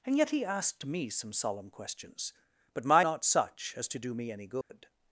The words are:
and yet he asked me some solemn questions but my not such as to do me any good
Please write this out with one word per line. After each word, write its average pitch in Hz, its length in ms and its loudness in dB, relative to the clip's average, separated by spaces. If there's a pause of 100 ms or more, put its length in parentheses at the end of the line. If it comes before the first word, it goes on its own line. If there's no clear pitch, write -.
and 269 120 2
yet 294 140 4
he 294 120 0
asked 196 420 -2
me 143 240 -2
some 104 240 -6
solemn 101 360 -4
questions - 640 -10 (400)
but 120 120 -6
my 156 180 8
not 160 240 2
such - 520 2
as 120 120 -4
to - 100 -6
do 120 160 -4
me 117 160 -4
any 104 160 -8
good 113 400 -8 (240)